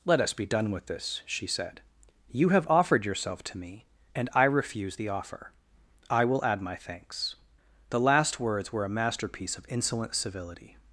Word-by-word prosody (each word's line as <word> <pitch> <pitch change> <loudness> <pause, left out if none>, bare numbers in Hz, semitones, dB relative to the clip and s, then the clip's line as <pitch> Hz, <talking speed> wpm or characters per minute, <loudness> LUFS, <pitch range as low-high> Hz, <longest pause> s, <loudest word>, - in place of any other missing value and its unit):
"Let 170 -2 +5
us - - +2
be 110 -5 -5
done 110 -1 0
with 95 - -7
this," - - -5
she - - -4
said. - - -3 0.5
"You 160 +9 +3
have 190 -4 +5
offered 160 - +5
yourself 95 -2 -4
to 105 - -8
me 90 +5 -14 0.3
and 125 0 -2
I 130 - +7
refuse 120 -9 +1
the 110 -2 -5
offer. 100 -2 -8 0.6
I 120 0 +4
will 130 +2 +1
add 105 -1 +1
my 90 -1 -6
thanks." - - -6 0.5
The 120 - 0
last 140 +4 +5
words 110 -3 -2
were 105 -3 -1
a - - -6
masterpiece 105 -4 -3
of - - -18
insolent 120 -2 -1
civility. 90 -3 -5
115 Hz, 180 wpm, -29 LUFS, 100-130 Hz, 0.6 s, I